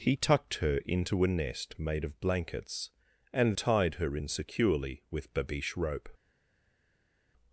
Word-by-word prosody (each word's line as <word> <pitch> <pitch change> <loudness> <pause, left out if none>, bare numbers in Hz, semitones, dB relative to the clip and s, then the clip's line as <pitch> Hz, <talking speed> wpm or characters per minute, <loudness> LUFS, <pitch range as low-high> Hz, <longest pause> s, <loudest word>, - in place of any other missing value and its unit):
He 130 - +4
tucked 145 0 +4
her 75 -4 +1
into 90 +5 +1
a - - +6
nest 85 -5 -2
made 80 -1 -2
of 75 - -6
blankets 90 -3 -2 0.4
and 120 -5 +4
tied 100 -5 +3
her 70 +1 -2
in 75 -1 -4
securely 70 -2 0
with - - -6
babiche 70 -1 -2
rope. - - -3
85 Hz, 135 wpm, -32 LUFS, 75-95 Hz, 0.4 s, a